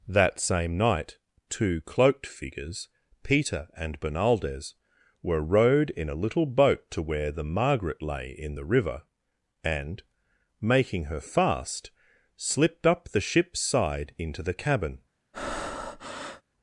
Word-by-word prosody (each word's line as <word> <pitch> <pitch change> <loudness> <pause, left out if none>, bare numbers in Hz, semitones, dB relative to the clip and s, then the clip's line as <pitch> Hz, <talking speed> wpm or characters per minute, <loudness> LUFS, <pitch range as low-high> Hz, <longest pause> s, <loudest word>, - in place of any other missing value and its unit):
That - - +4
same 85 -2 0
night - - +1 0.3
two 90 -8 -1
cloaked - - +3
figures, 65 - -9 0.4
Peter 135 - +1
and 75 -3 -7
Bernaldez, 80 - -1 0.5
were 80 -3 0
rowed 115 - +5
in 80 -2 -6
a 70 - -5
little 110 - 0
boat 140 +1 +4
to 85 - -3
where 75 -2 -3
the 80 +1 -7
Margaret 105 - 0
lay 70 -4 -6
in 75 +2 -10
the 70 -1 -10
river, - - +1 0.6
and, 80 +3 -3 0.6
making 110 - +2
her 75 0 -7
fast, - - 0 0.5
slipped 165 +4 +1
up 170 +1 +4
the - - +1
ship's 170 +1 +1
side 75 - 0
into 80 -4 -7
the - - -3
cabin. 65 0 -1
85 Hz, 125 wpm, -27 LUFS, 75-125 Hz, 0.6 s, rowed